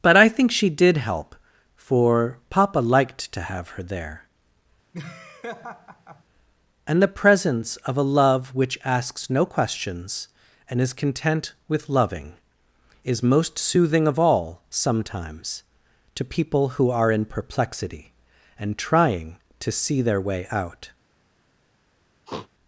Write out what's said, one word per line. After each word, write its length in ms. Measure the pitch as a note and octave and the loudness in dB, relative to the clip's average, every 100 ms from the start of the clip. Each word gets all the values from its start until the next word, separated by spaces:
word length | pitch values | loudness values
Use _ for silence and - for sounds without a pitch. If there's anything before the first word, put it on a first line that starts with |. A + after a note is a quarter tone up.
But 160 | F3 F#3 | 6 8
I 120 | A3 | 6
think 220 | A3+ B3 | 4 0
she 180 | - G3+ | 2 0
did 280 | D3 F3+ D#3+ | 4 4 4
help, 380 | A2 E2 - - _ _ _ | -2 -4 -6 -20 _ _ _
for 640 | _ - B2+ A#2+ A#2 A#2 B2+ _ | _ 0 2 4 4 0 -6 _
papa 300 | F#3+ G3 D#3+ | 0 2 2
liked 520 | A#2 C3 C3 - - | 2 2 2 -6 -12
to 80 | - | -10
have 280 | F2 F#2 F2 | -8 -10 -10
her 140 | - | -12
there, 380 | F2 F#2+ D#2 D#2 _ _ _ _ _ _ _ E3+ D3+ - - - A#3 - A#3+ - - - - - _ _ _ _ _ _ - | -8 -8 -8 -14 _ _ _ _ _ _ _ -16 -16 -18 -20 -16 -14 -14 -16 -20 -20 -20 -20 -20 _ _ _ _ _ _ 0
and 160 | D#3+ | 2
the 140 | F#3+ - | 2 4
presence 640 | G3+ G3 F3 A#2 A2+ - - | 4 4 2 -2 -4 -8 -4
of 100 | C3 | -2
a 60 | |
love 520 | C#3 C#3+ C#3 C3 C3 | 2 4 4 4 -2
which 240 | B2+ C3 - | -4 -2 -4
asks 460 | C3+ B2+ B2 - - | -2 -2 -2 -10 -4
no 160 | C3 | -2
questions 840 | F3+ - A#2 - - F2 F2+ - - _ _ _ - | 0 -2 -2 -4 -8 -10 -10 -10 -12 _ _ _ -6
and 140 | B2 | -2
is 120 | B2+ | -2
content 600 | - C#3+ C3+ D#3+ D#3 - _ - | -2 -4 -2 -2 -2 -6 _ -6
with 220 | D#3 - | -6 0
loving, 440 | C3+ G#2+ E2+ D2 E2+ _ _ _ _ _ _ | 0 0 -2 -12 -20 _ _ _ _ _ _
is 180 | - A#2 | -6 -2
most 380 | B2 C#3+ E3 - | 2 2 0 -4
soothing 480 | - F3+ E3+ D#3+ D#3 | 0 2 2 2 2
of 100 | C3+ | 2
all, 460 | E3+ A2+ E2 E2+ _ | 2 2 0 -14 _
sometimes, 920 | - C#3+ A2+ G#2+ G2 E2 D#2 - - _ _ _ _ _ - | -4 -2 -2 -4 -10 -10 -12 -12 -14 _ _ _ _ _ -10
to 80 | |
people 460 | B2+ - D#3 C#3+ C#3 | -6 -4 -2 0 0
who 200 | B2+ B2 | 0 0
are 220 | A#2+ A2+ | 2 2
in 140 | A2 G#2+ | 2 -2
perplexity, 880 | - - - A#2 - F2+ D2+ - _ _ _ _ - | -8 -6 -4 -4 -4 -10 -12 -20 _ _ _ _ -10
and 200 | G#2 G#2 | -8 -6
trying 600 | - D#3+ D#3+ F2+ D#2+ F2+ _ _ | 0 2 2 0 -8 -18 _ _
to 100 | - | -6
see 320 | - - C#3+ | -4 -2 0
their 180 | A#2 G2 | 0 0
way 280 | F#2+ F#2 - | -2 -6 -4
out. 400 | A2 F2 - - _ _ _ _ _ _ _ _ _ _ _ _ _ - - - _ | -6 -6 -12 -20 _ _ _ _ _ _ _ _ _ _ _ _ _ -14 -14 -14 _